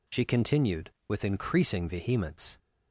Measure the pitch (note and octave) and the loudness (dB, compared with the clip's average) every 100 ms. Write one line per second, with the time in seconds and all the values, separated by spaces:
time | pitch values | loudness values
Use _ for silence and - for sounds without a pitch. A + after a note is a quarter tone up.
0 | _ - A#2 A#2+ A2 D3 B2 E2 D#2 _ | _ -2 2 2 4 2 2 0 -6 _
1 | - G#2 G#2 G2 - F#2 F2+ F#2+ E2+ F2+ | -6 -2 0 -2 0 2 2 0 -2 -4
2 | A#2 B2 D#2 - - - _ _ _ | 0 0 -2 -6 -8 -10 _ _ _